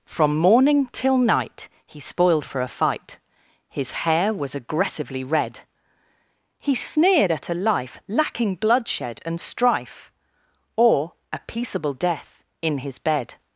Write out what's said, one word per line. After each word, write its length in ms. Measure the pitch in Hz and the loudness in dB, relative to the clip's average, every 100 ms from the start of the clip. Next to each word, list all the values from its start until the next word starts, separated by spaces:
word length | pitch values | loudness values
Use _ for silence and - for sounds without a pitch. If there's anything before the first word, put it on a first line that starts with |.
From 320 | _ - 151 151 | _ 0 2 4
morning 500 | 175 233 269 294 262 | 4 6 4 2 0
till 260 | - 262 262 | -2 0 2
night 520 | 240 139 - - - _ | 2 2 -2 -12 -20 _
he 140 | _ 151 | _ -12
spoiled 460 | - - 180 160 | -8 2 2 2
for 160 | - 135 | 0 -4
a 60 | 127 | -4
fight, 520 | - 151 113 - - _ _ _ _ _ | 0 0 0 -10 -20 _ _ _ _ _
His 220 | - 131 | -6 -6
hair 420 | - 165 160 202 | -4 0 0 0
was 220 | 202 139 | -2 -6
aggressively 680 | 139 120 156 - - 127 131 | -6 -4 -2 -2 -4 -6 -6
red, 380 | 131 151 117 - - _ _ _ _ _ _ _ _ _ | -2 -2 -2 -8 -20 _ _ _ _ _ _ _ _ _
He 160 | - | -2
sneered 580 | 254 - 302 359 359 190 | 0 0 2 4 4 2
at 180 | 160 - | 0 -2
a 60 | |
life 440 | 170 208 165 127 - - | -2 0 0 -4 -14 -4
lacking 480 | 233 302 - 220 | -2 -2 -2 -2
bloodshed 680 | 175 214 247 233 - 127 117 | 0 2 2 0 -6 -6 -8
and 140 | 165 170 | -6 -6
strife, 720 | - - 247 165 123 - - _ _ _ _ _ _ | -6 0 0 0 -6 -20 -20 _ _ _ _ _ _
Or 380 | - 240 147 160 _ _ | 2 4 4 0 _ _
a 60 | 143 - | -14 -8
peaceable 460 | 233 247 - 147 | -6 -4 -2 -4
death 500 | 131 180 156 - _ _ _ | -2 -2 -2 -8 _ _ _
in 180 | 160 143 | -4 -4
his 200 | 139 - | -6 -4
bed. 360 | 156 151 117 - _ | 0 0 -2 -14 _